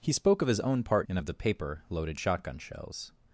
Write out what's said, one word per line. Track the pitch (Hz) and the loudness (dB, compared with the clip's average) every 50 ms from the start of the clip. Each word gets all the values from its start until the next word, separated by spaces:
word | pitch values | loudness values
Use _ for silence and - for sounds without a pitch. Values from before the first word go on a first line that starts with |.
| - | 0
He | - | 0
spoke | 143 - _ 202 202 196 | -2 2 _ 4 4 6
of | 160 | 4
his | 127 113 98 | 2 2 2
own | - 131 135 127 | 2 0 0 0
part | 117 - 107 104 - - | 2 2 2 2 2 0
and | 92 | -2
of | 92 76 | -2 -2
the | 73 80 | -4 -8
paper | - - 110 104 - 76 71 76 78 - | 0 0 0 0 0 -4 -6 -6 -8 -8
loaded | - 85 82 80 78 78 - | -6 -4 -2 -2 -2 -4 -2
shotgun | - 101 90 82 - - 65 | 0 0 0 0 -2 -8 -10
shells. | 73 - - - - - - - - - - _ _ _ _ | -10 -12 -14 -14 -14 -14 -12 -12 -14 -14 -16 _ _ _ _